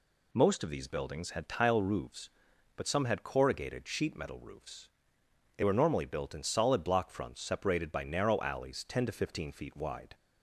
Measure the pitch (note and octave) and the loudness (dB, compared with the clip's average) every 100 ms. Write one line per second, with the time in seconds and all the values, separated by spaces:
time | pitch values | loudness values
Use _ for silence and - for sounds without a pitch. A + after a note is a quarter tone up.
0 | _ _ _ A2 E3+ G3 E2+ C#2 C2+ D#2 | _ _ _ 4 4 4 -4 -6 -4 -4
1 | C2+ D#2+ F2 E2 D#2 - A#2 A#2 F#2+ G#2 | -4 -6 -6 -8 -8 2 4 6 4 0
2 | C2 - - _ _ _ _ - - C#3+ | -2 -12 -16 _ _ _ _ -8 -2 0
3 | B2+ G#2 - C3+ C3+ - C#2 B1+ - - | 0 -2 0 4 4 2 -4 -8 -8 -2
4 | D#3 - - C3 A#2 G2 - - - _ | -2 -4 -10 -10 -14 -18 -18 -18 -20 _
5 | _ _ _ _ _ - G2+ G2+ D#3+ A2 | _ _ _ _ _ 2 4 6 4 2
6 | C#2 D2+ C#2+ D#2 - - A#2+ B2 E2 F#2 | 0 -4 -4 -6 -2 2 4 2 4 2
7 | - - B1 - - F2+ G2 F2 E2 D2 | 2 -10 -10 -10 -6 -2 2 0 0 -6
8 | C#2 E2+ G#2+ G#2+ - C2 B1+ - - B2 | -2 0 2 2 0 -4 -8 -12 -4 -2
9 | A#2+ - G2 - D2+ - C#2+ C#2+ D2+ B1 | -2 -2 -4 -2 -8 -8 -10 -6 -6 -6
10 | C2 - _ _ | -12 -20 _ _